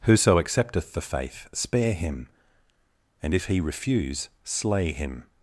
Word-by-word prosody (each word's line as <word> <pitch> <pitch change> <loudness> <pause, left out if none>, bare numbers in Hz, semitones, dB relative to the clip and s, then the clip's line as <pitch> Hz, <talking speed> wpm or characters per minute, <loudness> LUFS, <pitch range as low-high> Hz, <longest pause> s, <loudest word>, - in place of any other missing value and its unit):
Whoso 110 -6 +8
accepteth 85 - 0
the - - -3
Faith - - -6
spare 115 -2 +1
him; 75 -9 -5 0.9
and 75 - -2
if 95 - +2
he 95 -3 +1
refuse, 75 - -1
slay 95 -7 0
him." 65 -6 -8
85 Hz, 135 wpm, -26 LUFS, 75-110 Hz, 0.9 s, Whoso